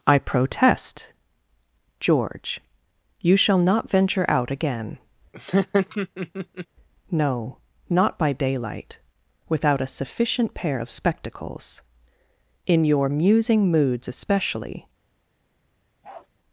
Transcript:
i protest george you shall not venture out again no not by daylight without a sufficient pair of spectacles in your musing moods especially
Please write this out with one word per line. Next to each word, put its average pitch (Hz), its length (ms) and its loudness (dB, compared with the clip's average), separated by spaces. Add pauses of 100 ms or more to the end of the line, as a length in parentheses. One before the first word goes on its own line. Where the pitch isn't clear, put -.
i 143 100 6
protest - 960 0 (840)
george - 600 -2 (580)
you 175 160 4
shall 196 240 2
not 180 300 2
venture 190 380 2
out 127 220 0
again 131 480 -4 (2000)
no 131 480 -2 (320)
not 185 300 2
by 147 140 2
daylight 123 680 -4 (500)
without 147 320 2
a 135 60 -2
sufficient - 680 -2
pair 139 260 -4
of 113 120 -6
spectacles - 920 -6 (840)
in 165 180 4
your 143 240 2
musing 202 640 2
moods 135 380 2
especially - 800 -4 (1600)